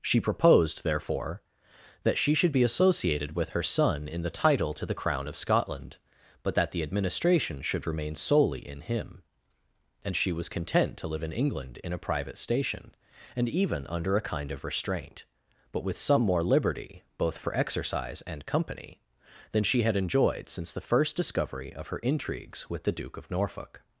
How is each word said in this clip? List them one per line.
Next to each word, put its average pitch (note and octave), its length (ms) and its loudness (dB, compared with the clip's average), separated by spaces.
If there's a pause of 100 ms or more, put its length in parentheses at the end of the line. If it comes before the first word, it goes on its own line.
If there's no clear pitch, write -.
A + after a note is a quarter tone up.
She - 180 2
proposed, G2+ 640 6
therefore, D2+ 580 -2 (600)
that - 140 2
she - 160 2
should D#3+ 180 2
be C3 120 4
associated D#2+ 720 2
with E2+ 140 0
her F2 140 0
son D2+ 440 2
in E2 160 -4
the E2+ 80 0
title B2 420 2
to - 120 -4
the G2 100 -2
crown C#2 320 -2
of D2+ 100 -6
Scotland, C#2+ 600 0 (440)
but F#2+ 140 0
that F2 160 2
the F2 100 -2
administration F#2+ 800 0
should - 240 -4
remain D#2 300 -2
solely A2+ 520 2
in C#2+ 140 -10
him: - 400 -4 (800)
and F#2+ 140 -4
she - 140 0
was E2+ 180 -2
content F2 480 0
to - 100 -6
live D#2 140 -2
in D#2+ 100 -4
England E2 520 -4
in F2 100 -4
a F2+ 60 -4
private C#2+ 400 -4
station, - 560 -4 (400)
and A#2+ 120 0
even A2+ 380 0
under E2+ 320 0
a A2 40 2
kind D2 300 -4
of C#2+ 120 -6
restraint; - 600 -4 (460)
but - 120 -2
with F#2 160 -2
some C#3 240 4
more F2+ 200 4
liberty, F2+ 600 0 (160)
both E2 180 0
for - 180 -6
exercise D2 680 -2
and D2+ 240 -10
company, - 560 -4 (480)
than G#2+ 120 4
she A#2 200 2
had G#2+ 120 2
enjoyed F#2+ 540 2
since - 220 -6
the - 100 -6
first C#3 340 2
discovery C#2 560 -2
of - 180 -10
her F2 100 -4
intrigues C#2+ 720 -4
with E2+ 120 -4
the G#2 80 2
duke D2 260 -6
of - 120 -14
Norfolk. - 540 -2 (180)